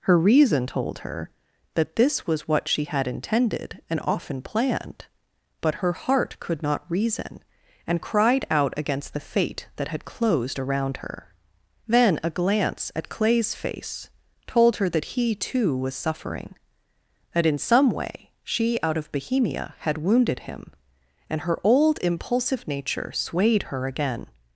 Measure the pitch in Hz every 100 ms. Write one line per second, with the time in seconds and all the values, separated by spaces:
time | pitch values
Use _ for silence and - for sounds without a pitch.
0 | - 175 175 262 269 143 127 - 151 -
1 | - 78 - _ _ _ _ - 160 -
2 | 269 - - 156 - 156 - - 147 143
3 | 127 123 - 226 240 - - 190 _ 160
4 | - 160 - 135 131 214 269 175 - -
5 | - _ _ _ _ _ 160 - 180 170
6 | - 269 - - - 160 147 147 - 175
7 | 226 - - - _ _ _ _ - 170
8 | - 208 220 269 - 156 143 - 151 139
9 | - 147 - - 175 - - - 139 156
10 | - - 226 151 127 - 131 139 139 135
11 | - - - _ _ _ _ _ - 240
12 | 233 170 170 170 180 214 156 - - -
13 | - - 214 233 226 - - - - -
14 | - _ _ _ - 240 233 226 190 160
15 | - - 240 208 - 254 208 131 131 -
16 | 160 156 - - - - _ _ _ _
17 | _ _ _ 170 160 147 - 240 285 139
18 | - - _ _ - - 226 240 160 156
19 | - 143 - 269 208 65 - - - 151
20 | 160 240 220 127 - - - _ _ _
21 | _ _ _ 156 165 170 208 262 311 302
22 | 175 170 - 247 - 262 - 139 - -
23 | - - - 165 214 220 - 135 131 131
24 | 143 117 - _ _